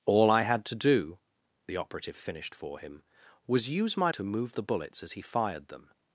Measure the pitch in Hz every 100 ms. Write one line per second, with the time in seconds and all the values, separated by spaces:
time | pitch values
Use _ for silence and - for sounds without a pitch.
0 | - 104 110 110 107 117 - 113 139 127
1 | 80 90 _ _ _ _ - 90 - 87
2 | - - - 82 73 - 76 73 76 73
3 | _ _ - _ - 123 113 165 220 202
4 | 175 - 98 110 123 - 104 101 76 -
5 | 82 - - 120 107 80 71 67 _ _
6 | _